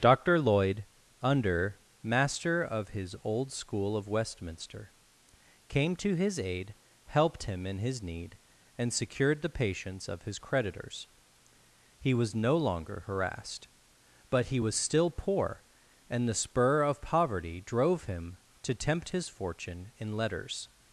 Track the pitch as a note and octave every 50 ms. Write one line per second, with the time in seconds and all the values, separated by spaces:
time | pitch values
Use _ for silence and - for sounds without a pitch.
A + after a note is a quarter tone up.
0 | - A#2 C3 - - F3+ F3 E3 D3 A#2 G#2 G2+ G2 F#2+ G2 G#2+ G#2 - _ -
1 | _ _ _ _ - B2+ C#3+ C#3 A2+ F#2+ F2 E2+ F2+ G#2 G#2 - - _ _ _
2 | - A2 A#2 B2+ C#3 C#3+ - - - E3+ E3+ F3 E3 - A2 A2 G2+ - - G#2
3 | F#2+ F2+ F#2+ - - A2 G#2+ A#2 C3+ C3+ - - - - - G#2 G2 G2+ G#2+ G#2
4 | F#2+ G#2 G#2 A2 A2+ - - - - E2 E2 - - - - G#2 G#2+ - _ _
5 | _ _ _ _ _ _ - _ _ - - _ _ _ - C#3+ C#3+ E3+ F#3 -
6 | - G3+ F#3+ D#3+ F#3+ G#3 F#3+ D#3 F#2+ F#2 F2+ F2+ F#2+ G#2 - - _ _ _ _
7 | _ - - D3 D#3 E3 - - - - G2 F2+ F#2 F#2+ G2 F#2+ G#2+ B2+ C3 A#2+
8 | G#2+ F2 E2 E2+ F2 - - - _ _ _ _ _ _ _ - A#2+ A#2+ - -
9 | B2 - - - C#3 C#3 D3+ D3+ D#3+ E3 - - B2+ G2+ F#2 - - F#2+ F#2 F#2
10 | - - G2 E2+ - A2 G2+ - - - C3 C3+ A2+ F#2+ E2+ - - - - -
11 | - - - - _ _ _ _ _ - _ - - - _ _ _ _ _ _
12 | - C3+ B2+ A#2 A#2+ A2 G2+ A2+ A2 A#2+ D3+ E3+ D#3 A2+ F2+ E2+ D#2+ - G2+ F#2+
13 | - - G2 F#2+ F#2+ F2 - - - - - - - - - _ _ _ _ _
14 | _ - - - - - - B2+ A#2 - C3+ B2 A2+ A2 - - - - - D3+
15 | E3+ F3 - - - G3+ G3 F3+ G#2 - - - - _ - - _ - - -
16 | _ - - A#2+ B2 A#2 G#2+ - - - - C3+ B2 C3 C#3+ D3+ D3 D3 C#3 -
17 | - - D#3 E3 E3+ C#3 G#2 F2+ E2 E2 E2 F2+ F#2+ - A#2+ A#2 C3 E3+ F#3 E3
18 | - - F#2 E2+ E2+ F2 F2+ - - - - - - - B2+ - - D3 D#3 F3
19 | - - - F3+ E3+ - - - F#2+ F2+ E2+ - - - F2 F2 F2+ G#2+ - -
20 | A2+ G#2+ G#2+ G#2+ A2+ G#2+ F#2+ - - - - - - - - _ - _